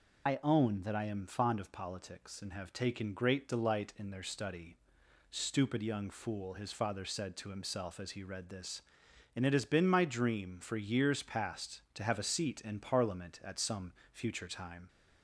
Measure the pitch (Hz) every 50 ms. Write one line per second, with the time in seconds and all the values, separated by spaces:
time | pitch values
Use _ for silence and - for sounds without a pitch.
0 | _ _ _ _ _ 143 135 - - 147 156 156 131 113 104 98 90 110 104 104
1 | 107 107 104 101 95 92 - - 120 120 117 104 92 - - - 95 90 92 90
2 | - - 95 92 _ - - - 104 101 92 101 95 87 - - 127 123 120 -
3 | 113 104 95 - 120 123 135 139 135 - 127 120 113 113 110 104 104 - - -
4 | 104 98 98 95 92 - - - 107 98 90 85 85 82 85 _ _ _ _ _
5 | _ _ - _ _ _ - - - - - 143 135 117 - 117 107 110 107 104
6 | 101 95 - - - 117 110 101 95 92 95 101 104 98 - - 113 104 101 98
7 | 95 - - - 104 95 90 - - 101 95 98 92 - - 104 92 87 - -
8 | 98 90 - 101 95 92 98 92 90 87 98 92 90 - - - _ _ _ _
9 | - - - - - _ _ 117 127 139 139 139 117 - 143 156 180 185 185 180
10 | 180 151 120 117 123 120 113 104 95 92 90 87 - - 113 110 101 101 117 127
11 | 139 143 143 - - - - 113 104 90 87 - - - - - _ _ _ -
12 | 98 117 113 104 101 - - - 165 135 110 - - 110 104 101 - - 131 127
13 | 120 107 92 90 87 85 - - - 95 92 - - - 113 101 92 87 - -
14 | - - _ - - 113 - - - 87 - - 92 87 85 87 90 90 _ _
15 | _ _ _ _